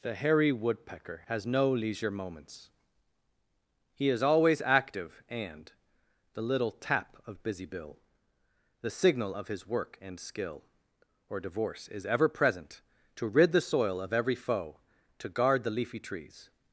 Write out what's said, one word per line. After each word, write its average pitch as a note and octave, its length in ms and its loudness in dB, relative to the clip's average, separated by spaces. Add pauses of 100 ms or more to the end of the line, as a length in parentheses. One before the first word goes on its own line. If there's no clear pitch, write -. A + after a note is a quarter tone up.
The A#2 140 -4
Hairy D3+ 360 4
Woodpecker G#2+ 760 -4
has G#2+ 180 -4
no C3+ 260 2
leisure A2 380 -2
moments. F2+ 640 -10 (1200)
He C#3 160 0
is A#2+ 140 2
always D#3+ 360 6
active B2 720 0
and F2 420 -10 (640)
The A2+ 80 -8
little A#2+ 300 0
tap - 460 -4 (100)
of G2+ 160 -14
busy F#2 220 -6
bill D#2 340 -12 (840)
The A#2 80 -4
signal A#2+ 460 2
of F#2+ 160 -8
his G2+ 180 -6
work G#2+ 340 -4
and F#2+ 160 -12
skill. E2+ 460 -8 (680)
or G2 120 -6
divorce F#2+ 480 -4
is G2 160 -10
ever B2 240 2
present G2+ 520 0 (360)
To A#2 100 -4
rid D3+ 240 6
the E3+ 100 4
soil G#2 400 0
of F#2+ 120 -6
every A#2 240 0
foe, F2+ 420 -4 (400)
To - 80 -10
guard A#2+ 380 2
the A#2 60 0
leafy A2+ 280 -4
trees. - 500 -12 (240)